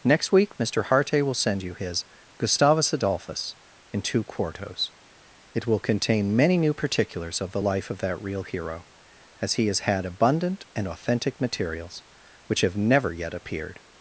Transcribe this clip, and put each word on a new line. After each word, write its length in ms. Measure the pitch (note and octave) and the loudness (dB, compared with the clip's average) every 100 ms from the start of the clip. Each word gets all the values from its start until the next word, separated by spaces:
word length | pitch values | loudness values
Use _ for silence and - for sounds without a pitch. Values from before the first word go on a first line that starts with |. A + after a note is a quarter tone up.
Next 280 | B2 D#3 - | 4 2 4
week 260 | F#3+ G3+ - | 4 4 -2
Mister 260 | A2+ - | -2 -2
Harte 400 | G2+ C3 C#3+ D3 | 2 2 4 2
will 120 | C#3 | 2
send 280 | B2 A#2 G2 | 0 0 0
you 120 | F#2 | -4
his 320 | F2+ F#2 E2+ - - - - | -6 -6 -6 -8 -20 -20 -4
"Gustavus 560 | A2+ - C#3+ D#3 D3+ | -2 4 4 4 2
Adolphus," 640 | C#3+ G2+ F2 - D2+ - - - - - | 0 0 0 -6 -10 -10 -14 -20 -20 -8
in 100 | G#2 | -6
two 220 | - A#2 | 0 -2
quartos; 720 | G#2 - F2 - - - - - - - - - - | -2 -4 -4 -4 -12 -8 -8 -8 -20 -20 -20 -20 -6
it 140 | A#2 A#2 | -4 0
will 140 | G#2+ | 0
contain 560 | - G#2+ - A2 G2+ A2 | 2 0 2 2 4 4
many 200 | D#3 F3+ | 4 4
new 160 | D#3 | 2
particulars 680 | D3 C#3+ - G#2 F#2 E2+ - | 0 -2 0 -2 -4 -6 -6
of 100 | F#2 | -4
the 100 | G2+ | 0
life 300 | G2+ F#2+ - | 0 0 -4
of 80 | F#2+ | -4
that 220 | F#2+ F2+ | -4 -4
real 220 | G2+ G2 | -6 -6
hero, 420 | F#2 F2+ E2 E2 - - - - - - | -6 -6 -6 -10 -14 -20 -20 -20 -20 -6
as 140 | G2+ | -4
he 140 | - G#2+ | 0 0
has 120 | F#2+ | 0
had 240 | - G2 | 0 0
abundant 640 | F#2 F2+ A#2 D#3 F3 F#3+ - | -2 2 2 4 -2 -6 -6
and 120 | - F#2 | -4 -4
authentic 540 | E2 - A#2+ C#3+ - | -4 -2 0 0 -2
materials, 640 | B2 - F2 E2 E2 - - - - - | -4 -2 -4 -4 -10 -14 -20 -20 -20 -20
which 160 | - A2 | -6 0
have 160 | F#2+ G2 | 0 2
never 340 | G#2+ C3+ A2 | 4 4 4
yet 220 | E2 E2 | -4 -8
appeared. 480 | F2 - D#2+ D#2 - - - | -8 -8 -8 -8 -12 -20 -20